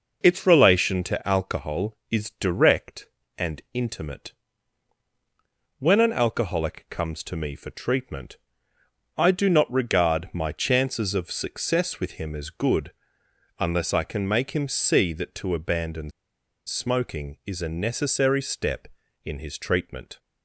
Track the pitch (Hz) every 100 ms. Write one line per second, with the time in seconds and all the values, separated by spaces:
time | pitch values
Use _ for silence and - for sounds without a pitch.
0 | _ _ 175 - 185 165 107 92 - 92
1 | 90 98 - 95 - 80 78 76 107 _
2 | _ 113 104 _ 95 90 151 82 - -
3 | - _ _ - 85 76 _ 123 120 -
4 | 76 67 - _ _ _ _ _ _ _
5 | _ _ _ _ _ _ _ _ 135 208
6 | 226 - 120 - 98 87 80 - _ -
7 | 82 78 - 82 76 71 73 - - 131
8 | - 69 64 - _ _ _ _ _ _
9 | _ - 170 185 202 165 - 127 123 90
10 | 85 80 87 85 78 - - 127 131 -
11 | 98 98 87 - - - - 165 175 -
12 | 90 - 80 76 76 _ 139 82 69 _
13 | _ _ _ _ _ _ 87 85 85 90
14 | 82 107 98 110 131 151 143 - - 147
15 | 90 80 - - 95 85 80 85 82 82
16 | 76 - _ _ _ _ - - 123 123
17 | 123 78 71 71 - 87 82 82 104 -
18 | 143 - 135 139 - - 82 65 - -
19 | _ _ - 71 71 - - 90 - 64
20 | - - _ _